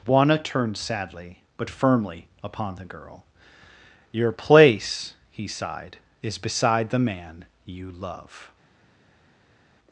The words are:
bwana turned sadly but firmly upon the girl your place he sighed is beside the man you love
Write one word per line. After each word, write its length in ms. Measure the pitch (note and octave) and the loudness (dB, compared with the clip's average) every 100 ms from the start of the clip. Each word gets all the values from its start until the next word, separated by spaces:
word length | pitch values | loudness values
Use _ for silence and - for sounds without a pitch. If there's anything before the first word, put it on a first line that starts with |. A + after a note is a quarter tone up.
bwana 360 | - C3+ C#3+ D#3 | 4 4 4 2
turned 360 | - C3+ A#2 G2+ | -2 -4 -4 -6
sadly 600 | - A2 F#2 E2+ F2 F2+ _ - | -8 -8 -8 -12 -18 -20 _ -12
but 120 | A#2 | -10
firmly 580 | - C3+ B2+ G2 E2+ - _ | 0 2 4 0 -10 -18 _
upon 320 | - - G#2 | -14 -8 -8
the 100 | F2+ | -8
girl 380 | F2+ E2 D#2+ - _ _ - - - - - _ _ | -14 -16 -18 -20 _ _ -20 -20 -20 -20 -20 _ _
your 200 | A2+ A#2 | -2 -2
place 840 | A2 - D3+ D3+ G#2 - - - - _ | -2 8 10 10 6 -8 -12 -14 -18 _
he 180 | - G2+ | -12 -12
sighed 500 | - F2+ D2+ E2 - _ _ | -8 -10 -10 -14 -20 _ _
is 160 | A2+ - | -10 -8
beside 540 | A2+ - A#2+ A2+ A2 | -8 0 2 2 0
the 80 | B2+ | -2
man 460 | B2 F2+ E2+ E2 - _ - | -2 -4 -12 -18 -20 _ -16
you 260 | F2+ F#2 | -14 -14
love 580 | F2 F#2+ D#2+ - - - _ _ _ _ _ _ _ _ _ _ _ _ _ _ | -12 -12 -12 -18 -20 -20 _ _ _ _ _ _ _ _ _ _ _ _ _ _